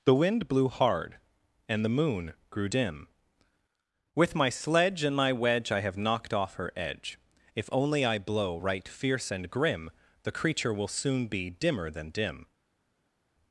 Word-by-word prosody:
The 135 -2 +8
Wind 185 - +3
blew 135 -1 +4
hard, 125 - +1 0.5
and 110 0 +1
the 115 +3 +1
Moon 100 - 0 0.2
grew 100 -1 -3
dim. 100 - -1 1.1
"With 170 +3 +4
my 140 -6 +4
sledge 170 +7 +3
And 145 -1 +2
my 135 -1 +4
wedge 120 -2 +2
I 100 - +3
have 100 -1 -3
knocked 110 +2 -1
off 95 -2 -1
her - - -5
edge! - - -6 0.4
If - - -5
only 140 +1 +3
I 115 -3 +3
blow 100 -4 -2
right 95 +1 -3
fierce 130 -2 -1
and 90 -3 -5
grim, 125 - 0 0.3
The - - -3
creature 150 -8 0
will 100 -1 -3
soon 125 +3 0
be 95 -4 -3
dimmer 90 - -1
than 80 0 -10
dim." 100 -7 -3
115 Hz, 165 wpm, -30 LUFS, 95-140 Hz, 1.1 s, The